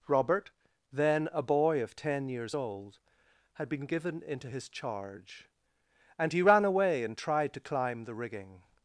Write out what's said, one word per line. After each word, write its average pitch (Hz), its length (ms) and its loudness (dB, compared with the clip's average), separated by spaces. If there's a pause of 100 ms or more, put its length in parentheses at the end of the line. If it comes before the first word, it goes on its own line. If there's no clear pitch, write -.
Robert, 147 420 2 (420)
then 151 400 2
a 156 120 -2
boy 147 400 2
of 110 120 -8
ten 139 320 -2
years 120 280 -4
old, 101 460 -6 (560)
had 151 120 -6
been 143 180 -6
given 165 380 -4
into 139 260 -8
his 120 220 -10
charge, 101 800 -10 (720)
and 160 120 2
he 175 100 2
ran 202 240 8
away 190 360 2
and 110 140 -4
tried 151 380 -2
to - 80 -12
climb 123 420 -4
the 117 100 -10
rigging. 101 480 -10 (220)